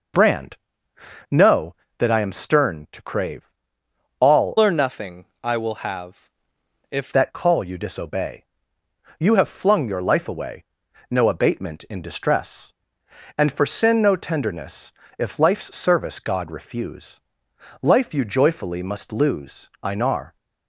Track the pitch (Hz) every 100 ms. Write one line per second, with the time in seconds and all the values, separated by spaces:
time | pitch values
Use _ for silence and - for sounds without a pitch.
0 | _ 170 208 87 67 - _ _ _ _
1 | - - - 143 208 117 82 - _ _
2 | 117 110 101 - - 151 127 78 78 -
3 | - 107 90 71 _ _ _ _ _ _
4 | _ _ 135 147 95 214 214 160 131 -
5 | 98 90 - _ 120 120 113 107 107 95
6 | 90 - _ _ _ _ _ _ _ 139
7 | - 135 127 - 175 156 92 90 98 -
8 | 82 95 82 58 _ _ _ _ _ _
9 | _ _ 170 220 151 - 190 208 120 92
10 | 92 156 - 80 69 52 _ _ _ _
11 | _ 127 113 85 127 - 92 78 - 98
12 | 82 - - 147 - - - _ _ _
13 | _ - - - 151 - 147 - 226 226
14 | 208 185 - 160 113 82 76 - - _
15 | - - 117 - 160 202 - - - 170
16 | 85 - - 95 80 76 - 117 95 69
17 | - - _ _ _ _ - - 135 226
18 | 254 147 110 127 147 160 92 87 92 101
19 | - 107 143 85 69 - - _ 101 101
20 | 123 90 - _ _ _